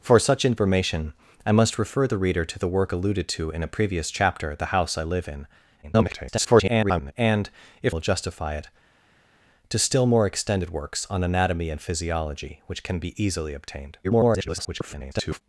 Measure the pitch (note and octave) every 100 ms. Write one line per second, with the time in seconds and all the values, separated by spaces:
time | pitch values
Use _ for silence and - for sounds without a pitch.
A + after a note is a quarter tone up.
0 | - A#2 - C3+ C3 A#2 G2+ F#2+ F#2 E2
1 | D#2 - _ _ G#2+ G#2+ A2+ - G#2 -
2 | C3 G#2 F#2 F2 E2 - F#2 F#2+ F#2+ F2+
3 | G2 F#2+ F2 - D#2+ D#2+ D#2+ - G#2+ F2
4 | D#2 - F#2+ - D#2 D2 D#2+ F#2+ E2 -
5 | D#2+ F2+ - D2 C#2 _ _ _ D#2 A2+
6 | - - - A2+ - A#2 G2+ A#2 G2+ F2
7 | C#2+ - A2+ G#2+ G2 - - _ B2 E2
8 | F#2 F#2 F#2 - D#2 D2+ - _ _ _
9 | _ _ _ _ _ _ _ A2+ - C3+
10 | B2 A#2 G2+ - - G2 F2 D#2+ D2 -
11 | - G2 F2 F2+ F#2 E2+ E2 D2+ - E2
12 | E2+ E2 D2+ D2 - - - F2+ - F2+
13 | F2 - G#2 E2+ D#2 C#2+ - - C#2 -
14 | F#2+ A2+ A#2+ G#2+ - - - E2+ - C#2+
15 | C2+ F2 E2 D2+